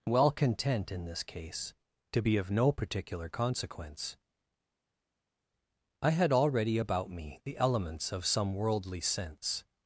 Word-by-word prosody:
Well 125 +6 +7
content 130 -6 +1
in 90 -2 -6
this 85 0 -4
case 80 -1 -7 0.4
to 115 - +1
be 110 -1 +3
of 95 -2 -2
no 120 +7 +5
particular 90 -10 -5
consequence, 85 -9 -4 1.9
I 150 - +5
had 165 -2 +4
already 120 -4 +4
about 95 -5 -1
me 80 -4 -11
the 140 - -8
elements 100 -12 0
of 90 -1 -5
some 95 +1 +3
worldly 100 -4 -1
sense. 85 -2 -1
105 Hz, 135 wpm, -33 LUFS, 90-125 Hz, 1.9 s, Well